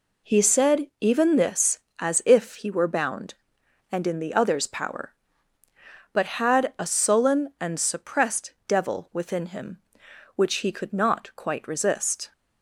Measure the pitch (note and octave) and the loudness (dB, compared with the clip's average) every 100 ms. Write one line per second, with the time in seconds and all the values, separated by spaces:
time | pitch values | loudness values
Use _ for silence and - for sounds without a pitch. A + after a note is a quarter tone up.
0 | _ _ - G#3 G#3 - C#4 D4+ D4 _ | _ _ 0 2 4 4 4 2 -2 _
1 | G#3+ B3 E4 D4 E3 - - - _ - | 0 4 4 4 2 0 -2 -2 _ -8
2 | E3+ E3 - A#3 G#3 - G#3 F#3 E3+ E3+ | -4 -2 6 6 4 -10 -4 0 0 0
3 | C#3+ G#2+ - - _ _ _ _ _ F#3 | -4 -6 -14 -18 _ _ _ _ _ -4
4 | F3 E3 D#3+ - A3 D3 - - - - | -2 -4 -2 0 0 0 -4 -6 -8 -8
5 | - _ _ _ _ _ _ _ - - | -12 _ _ _ _ _ _ _ -20 -20
6 | _ G#3 F#3+ - A#3 C4 C4 - F3 - | _ -2 -2 -2 2 4 2 -4 -4 0
7 | - G#3+ C4 C#4+ C#4 _ F3 E3 - E3+ | 4 4 4 2 0 _ -6 -2 -4 -4
8 | - - C4 - - _ - G3 F3 F#2+ | -6 0 0 -2 -8 _ 0 0 0 -8
9 | - F3 F3 F#3 E3+ F#3+ - F3+ _ _ | -6 -8 -6 -6 -6 -10 -14 -16 _ _
10 | - - - - F#3+ - G3 - A3 G3 | -20 -20 -12 0 0 0 -4 -4 -6 -2
11 | A3 - - - - D3+ - D3+ G#3 - | 0 -2 -6 -10 -6 -6 -6 -2 0 0
12 | - - - _ _ _ | -4 -6 -12 _ _ _